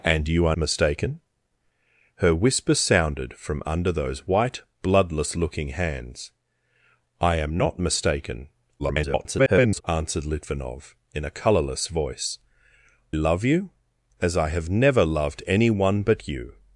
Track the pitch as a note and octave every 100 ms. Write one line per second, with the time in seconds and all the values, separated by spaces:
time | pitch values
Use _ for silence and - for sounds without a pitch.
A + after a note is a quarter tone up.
0 | E2 D#2+ D#2 E2 E2 D#2+ D2+ - D#2 D2
1 | A#2 D3+ _ _ _ _ _ _ _ _
2 | _ _ F2+ E2 A#2 - - D3+ - F#2+
3 | D#2+ C#2+ C2 - - D2+ - E2+ F2+ D#2+
4 | C2+ C2+ - F#2+ B2+ - _ _ F#2+ G2
5 | F2+ D#2 D2+ E2+ E2 - C#2+ C#2 E2+ C2+
6 | A#1+ B1 - _ _ _ _ _ _ _
7 | _ _ F2 E2+ D2+ E2 D2+ - E2+ -
8 | E2+ C#2+ - A#1 C#2 _ _ _ C#2+ C#2+
9 | D2+ D2+ - - C3+ F#2 A#2+ F#2+ - E2
10 | D#2 E2+ D2+ D2+ - C#2+ C2 B1+ - _
11 | _ D2+ D2 - A2+ G2 C#2+ C#2 - E2
12 | C#2+ - - - _ _ _ _ _ _
13 | _ D#2 D#2 F2 A#2+ E3 G3 _ _ _
14 | _ _ F2+ F2 D#2 E2+ E2 G2+ C#3 B2
15 | E2 D#2 D2 - - G2 A#2 G#2 G2 G2+
16 | G#2 A2 - C2+ A#1+ - _